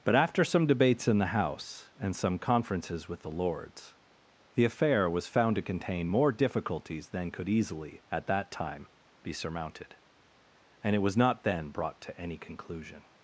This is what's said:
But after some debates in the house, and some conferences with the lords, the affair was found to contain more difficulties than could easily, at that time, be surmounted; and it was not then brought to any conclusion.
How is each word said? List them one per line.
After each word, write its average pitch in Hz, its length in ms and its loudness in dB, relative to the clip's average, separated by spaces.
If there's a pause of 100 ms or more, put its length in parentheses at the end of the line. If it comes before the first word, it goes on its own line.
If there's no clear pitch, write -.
But 107 120 6
after 165 280 4
some 165 220 4
debates 127 420 4
in 107 120 6
the 104 80 2
house, - 720 -4
and 98 160 -4
some 90 240 -2
conferences 95 680 -2
with 85 140 -10
the - 80 -10
lords, 82 680 -4 (600)
the 120 100 6
affair 113 440 2
was 87 180 -2
found 113 280 2
to 101 60 0
contain 87 480 -4
more 127 240 4
difficulties 104 800 -4
than 87 220 -6
could 90 160 -6
easily, 90 600 -2
at 80 160 -4
that 98 240 -2
time, 73 380 -8 (340)
be 87 120 -8
surmounted; 80 640 -8 (840)
and 104 140 2
it 104 40 2
was 98 160 2
not 120 280 2
then 90 260 -2
brought 78 320 -6
to - 160 -14
any 85 200 -8
conclusion. 82 640 -14 (220)